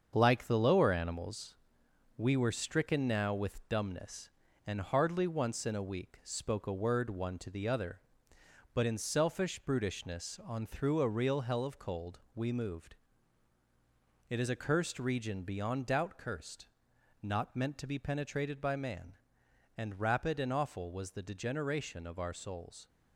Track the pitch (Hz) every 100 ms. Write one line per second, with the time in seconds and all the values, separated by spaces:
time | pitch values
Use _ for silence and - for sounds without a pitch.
0 | _ 110 117 127 - 113 117 190 131 87
1 | 85 85 92 - - - _ _ _ _
2 | _ - 117 135 120 - - 160 151 151
3 | 131 107 104 101 101 - - 110 101 87
4 | - - - _ _ _ - 104 92 131
5 | 165 170 180 160 120 - 117 107 95 95
6 | - - - - - 107 - 95 110 120
7 | 117 92 92 92 - 98 104 127 87 92
8 | _ _ _ - - - - - 117 110
9 | - 147 160 - 185 - - 131 101 -
10 | 95 85 - - 202 113 110 - 139 156
11 | 127 107 127 143 123 120 135 - - 87
12 | 87 - - 110 117 120 110 82 - -
13 | _ _ _ _ _ _ _ _ _ _
14 | _ _ _ 120 123 123 - 160 170 -
15 | 127 127 110 95 92 98 104 131 123 131
16 | 175 - 127 85 - - - _ _ _
17 | _ _ 101 104 - 123 135 143 131 139
18 | - 147 143 143 143 139 139 139 135 87
19 | 87 - _ _ _ _ _ - 107 95
20 | 110 123 160 147 127 135 147 - 87 92
21 | 95 - 92 98 117 147 143 147 - 90
22 | 85 85 87 87 - 87 90 - - _
23 | _